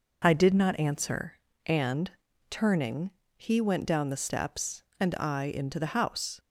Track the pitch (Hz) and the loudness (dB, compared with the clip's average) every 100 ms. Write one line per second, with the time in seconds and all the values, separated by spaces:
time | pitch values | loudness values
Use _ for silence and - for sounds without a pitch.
0 | _ _ 170 156 185 190 190 - 151 147 | _ _ 4 6 6 6 2 2 -2 -2
1 | - - - _ _ _ - 160 127 135 | -4 -4 -6 _ _ _ -2 0 2 0
2 | 185 _ _ _ _ - 214 180 120 127 | -4 _ _ _ _ -2 2 2 0 -4
3 | 185 _ _ _ - 226 214 180 - 156 | -8 _ _ _ 0 0 2 0 0 0
4 | 143 139 - - - - - - _ _ | 0 -4 -4 -4 -4 -6 -8 -10 _ _
5 | 185 - 151 143 139 - 139 156 151 240 | -2 -2 -4 -4 -4 -6 -6 -4 -4 -2
6 | 226 - - - _ | -2 -4 -10 -10 _